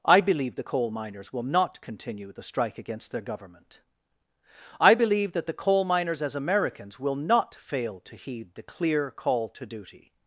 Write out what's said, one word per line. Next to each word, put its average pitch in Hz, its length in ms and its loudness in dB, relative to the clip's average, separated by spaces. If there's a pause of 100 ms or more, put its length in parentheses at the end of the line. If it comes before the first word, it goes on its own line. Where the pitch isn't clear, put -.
I 175 180 8
believe 147 340 0
the 131 80 -6
coal 120 300 0
miners 107 420 -8
will 120 100 -4
not 165 380 0
continue 104 500 -10
the 104 120 -14
strike 120 360 -2
against 113 320 -6
their 117 120 -4
government. 101 600 -12 (960)
I 185 140 10
believe 208 380 2
that 170 140 -2
the 165 80 -4
coal 196 300 2
miners 175 380 0
as 139 140 -2
Americans 143 640 -2
will 139 160 -2
not 185 380 2
fail 117 460 -4
to - 160 -16
heed 113 380 -10
the - 80 -16
clear 151 480 -2
call 120 400 0
to - 160 -12
duty. - 460 -14 (140)